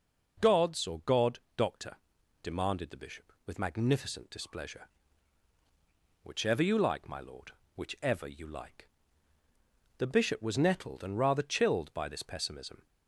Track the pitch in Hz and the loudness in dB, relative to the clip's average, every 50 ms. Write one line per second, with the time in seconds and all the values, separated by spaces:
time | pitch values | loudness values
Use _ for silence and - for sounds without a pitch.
0 | _ _ _ _ _ _ _ - 214 220 202 170 170 170 160 - - 95 82 80 | _ _ _ _ _ _ _ 4 6 8 8 8 6 4 0 -4 -4 -4 -6 -6
1 | - - 131 123 120 120 123 - _ _ _ - 117 - - _ - - - _ | 2 4 6 6 6 4 2 -2 _ _ _ 0 0 0 0 _ -14 -14 -14 _
2 | _ _ _ _ _ _ _ _ - 85 82 90 92 98 98 82 82 78 - 65 | _ _ _ _ _ _ _ _ -8 -4 -2 0 0 0 0 -2 -4 -10 -10 -14
3 | - - - - _ _ _ _ _ - 90 - 98 90 - 113 113 123 139 135 | -12 -14 -14 -16 _ _ _ _ _ -12 -6 -4 -4 -2 0 0 2 2 2 2
4 | - - - - 58 - - - - - - 82 76 - - - - _ _ _ | 0 -8 -10 -10 -12 -14 -12 -14 -12 -10 -10 -10 -10 -10 -12 -16 -18 _ _ _
5 | _ _ _ _ _ _ _ _ _ _ _ _ _ _ _ _ _ _ _ _ | _ _ _ _ _ _ _ _ _ _ _ _ _ _ _ _ _ _ _ _
6 | _ _ _ _ _ - - - - 107 117 123 165 190 220 220 185 117 78 67 | _ _ _ _ _ -10 -6 -2 2 2 2 4 4 4 4 4 4 2 2 -2
7 | - - 71 69 65 64 64 65 - - - _ _ _ _ - 87 - - _ | -6 -10 -10 -10 -10 -12 -14 -16 -16 -18 -20 _ _ _ _ -8 -8 -8 -8 _
8 | - 139 113 85 78 71 69 73 80 78 76 69 60 - _ - - _ _ _ | 0 -2 0 -2 -4 -12 -12 -12 -12 -10 -8 -10 -10 -12 _ -20 -20 _ _ _
9 | _ _ _ _ _ _ _ _ _ _ _ _ _ _ _ _ _ _ _ _ | _ _ _ _ _ _ _ _ _ _ _ _ _ _ _ _ _ _ _ _
10 | 131 131 - 226 226 - - - 110 110 101 123 156 185 185 - - - 67 - | -4 2 4 2 4 4 -2 -2 -2 -2 2 4 4 4 2 0 -4 -14 -12 -8
11 | - 95 98 107 127 139 139 139 - - - - 233 226 139 90 78 - _ 82 | -6 -4 0 2 2 2 2 2 -2 -2 0 2 2 2 2 0 -2 -4 _ -4
12 | 76 73 73 73 - - 92 92 - - 76 71 65 - - - _ _ _ _ | -4 -4 -6 -10 -10 -10 -6 -6 -6 -6 -6 -10 -12 -14 -16 -18 _ _ _ _
13 | _ | _